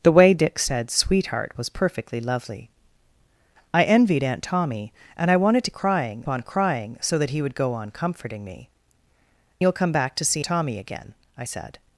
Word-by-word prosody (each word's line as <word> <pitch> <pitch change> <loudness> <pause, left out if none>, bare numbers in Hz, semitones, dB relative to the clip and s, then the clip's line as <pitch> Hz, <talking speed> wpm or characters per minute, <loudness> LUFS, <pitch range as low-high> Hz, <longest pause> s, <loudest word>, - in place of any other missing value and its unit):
The 170 - +8
way 185 +3 +10
Dick 160 -3 0
said 120 -3 -1
"sweetheart" 185 -11 +1
was 120 0 -5
perfectly 120 -10 -4
lovely. 120 -2 -7 1.0
I 170 +1 +6
envied 210 - +5
Aunt 130 -3 -3
Tommy, 120 - -3 0.2
and 170 +2 -1
I 180 - +7
wanted 220 +6 +3
to 200 - -1
crying 155 - -2
on 130 -2 -3
crying 130 - -2
so 165 - 0
that 150 -3 -1
he 150 +2 -3
would 140 -2 -4
go 130 -2 -2
on 110 -2 -9
comforting 120 -7 -7
me. 95 -2 -16 0.9
"You'll 185 0 +5
come 180 -2 -1
back 135 -4 0
to 160 - -1
see 150 0 +2
Tommy 155 - -2
again?" 95 - -13 0.2
I - - -9
said. - - -10
145 Hz, 180 wpm, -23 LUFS, 120-180 Hz, 1.0 s, way